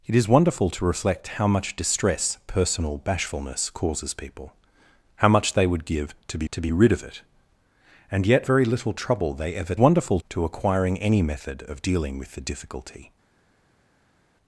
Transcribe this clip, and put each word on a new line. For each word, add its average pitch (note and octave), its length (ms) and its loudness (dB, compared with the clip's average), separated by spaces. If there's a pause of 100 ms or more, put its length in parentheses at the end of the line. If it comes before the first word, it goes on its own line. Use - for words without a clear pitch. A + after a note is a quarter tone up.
It A2+ 80 -2
is A#2 120 4
wonderful C3 440 4
to - 140 -6
reflect - 540 -2
how G#2 80 2
much G2 280 0
distress - 720 -2
personal D#2+ 500 -2
bashfulness C#2+ 720 -6
causes - 460 -4
people, - 400 -16 (640)
how G#2 120 6
much G#2+ 240 4
they F#2+ 140 4
would F2 180 -2
give D2+ 300 -4 (120)
to - 120 -10
be D#2 120 -4
to - 120 -8
be E2 100 -2
rid G2+ 220 6
of - 100 0
it, - 200 -16 (880)
and F#2+ 160 0
yet A#2+ 220 4
very C3 240 2
little A2+ 300 -2
trouble F2+ 400 -2
they D#2 200 -6
ever F2+ 220 -4
wonderful B2 520 4
to F2 140 -2
acquiring F#2 540 0
any G#2 240 4
method C#2+ 460 -4
of C#2+ 160 -12
dealing D#2 340 -2
with C2 160 -14
the C#2 80 -12
difficulty. - 720 -12 (1400)